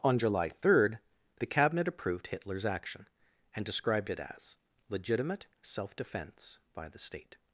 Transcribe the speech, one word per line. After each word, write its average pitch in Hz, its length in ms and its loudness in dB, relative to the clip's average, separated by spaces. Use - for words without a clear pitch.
On 127 140 6
July 101 320 4
third 113 520 4
the - 60 0
Cabinet 160 400 2
approved 90 420 -4
Hitler's 95 360 -6
action 101 420 -4
and 107 120 -4
described 107 420 0
it 90 120 -4
as - 360 -14
"legitimate 113 580 -2
self - 320 -8
defense - 640 -8
by 80 140 -10
the 78 100 -16
State." - 380 -12